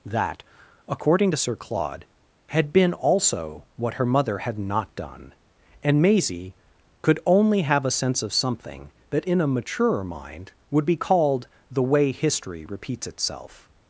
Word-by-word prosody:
That, - - -3 0.4
according 185 +6 +2
to - - 0
Sir 125 -4 -1
Claude, - - -6 0.4
had 150 -1 0
been 185 -2 +5
also 80 - +1
what 120 -1 -4
her 130 0 -1
mother 125 -6 +1
had 115 -3 -6
not 100 +1 -4
done, - - -13 0.5
and 145 +1 +3
Maisie 95 - +2 0.5
could 155 0 +3
only 200 +2 +5
have 145 -3 +1
a 130 - +1
sense 130 +1 0
of 110 - -6
something 75 - -2 0.2
that 150 +1 -1
in 180 0 +2
a 155 - +1
maturer 135 - -1
mind 80 +1 -12 0.2
would 150 +1 +1
be 175 - +2
called 145 -8 +1 0.2
the 130 0 0
way 145 +1 +3
history 95 - -3
repeats 100 +8 -8
itself. - - -6
135 Hz, 155 wpm, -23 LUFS, 105-160 Hz, 0.5 s, been